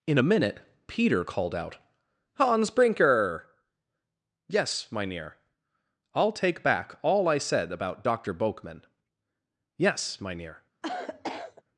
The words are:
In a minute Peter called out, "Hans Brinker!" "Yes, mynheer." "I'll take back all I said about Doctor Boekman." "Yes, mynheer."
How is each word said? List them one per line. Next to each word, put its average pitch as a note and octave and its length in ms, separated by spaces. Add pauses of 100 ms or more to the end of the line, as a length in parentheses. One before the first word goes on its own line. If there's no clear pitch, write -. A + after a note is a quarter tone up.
In D3 100
a B2 60
minute D3+ 380 (260)
Peter D3 360
called F2+ 320
out, E2 240 (580)
"Hans A3+ 340
Brinker!" C3 760 (1000)
"Yes, - 460
mynheer." F#2 420 (800)
"I'll G3+ 180
take F3+ 320
back A#2 380
all F3+ 260
I D3 100
said F2+ 360
about F#2 320
Doctor A2+ 320
Boekman." E2+ 500 (920)
"Yes, - 420
mynheer." E2+ 400 (1160)